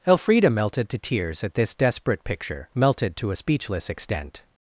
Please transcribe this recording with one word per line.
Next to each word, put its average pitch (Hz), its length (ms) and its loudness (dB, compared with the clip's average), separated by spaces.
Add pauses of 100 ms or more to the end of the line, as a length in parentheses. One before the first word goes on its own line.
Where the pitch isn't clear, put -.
Elfrida 190 420 6
melted 107 400 0
to 127 80 -6
tears 90 460 -4
at 107 100 -6
this 113 220 0
desperate 123 480 0
picture, - 500 -8
melted 123 440 2
to 101 140 -4
a 90 40 -2
speechless 104 560 -2
extent. 78 540 -8 (220)